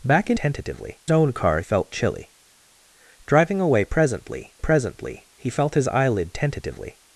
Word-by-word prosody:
Back 200 Hz, -, +3 dB
in 235 Hz, -, +2 dB
tentatively 145 Hz, -, -6 dB
own 160 Hz, -4 st, +4 dB
car 80 Hz, -8 st, +1 dB
felt -, -, -1 dB
chilly. -, -, -4 dB, 0.9 s
Driving 170 Hz, +7 st, +4 dB
away, 135 Hz, -, +3 dB
presently 150 Hz, -, -2 dB
presently, 150 Hz, -, -2 dB
he 125 Hz, -, -7 dB
felt 145 Hz, +5 st, -1 dB
his 140 Hz, -4 st, +2 dB
eyelid 120 Hz, -10 st, 0 dB
tentatively. 145 Hz, -2 st, -6 dB
145 Hz, 135 wpm, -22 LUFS, 120-160 Hz, 0.9 s, own